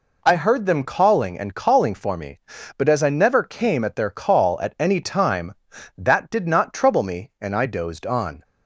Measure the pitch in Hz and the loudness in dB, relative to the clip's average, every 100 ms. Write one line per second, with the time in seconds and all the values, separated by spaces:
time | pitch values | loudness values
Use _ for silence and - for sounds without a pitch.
0 | _ _ - 175 175 254 190 156 135 - | _ _ 0 2 2 0 2 0 -2 2
1 | 196 196 98 87 101 - - 262 143 95 | 4 4 0 -6 -8 -2 2 4 2 -2
2 | 104 87 73 - _ - - - 139 151 | -6 -6 -10 -16 _ -20 -20 -2 2 2
3 | 143 147 214 254 - - 233 143 107 - | 2 2 2 2 -2 -4 -2 0 -2 -4
4 | 107 - - 175 92 87 104 - 170 190 | -6 -4 2 2 2 0 -6 -4 -2 -2
5 | - 190 175 92 87 - _ - - - | -2 -2 0 -2 -6 -16 _ -20 -20 -4
6 | 92 180 - 226 170 165 - - 262 190 | 0 0 0 -6 0 0 0 0 2 2
7 | 98 87 98 _ 101 104 127 98 85 85 | -2 -6 -10 _ -4 -2 -2 -4 -6 -8
8 | 95 123 92 76 _ _ | -4 -4 -4 -10 _ _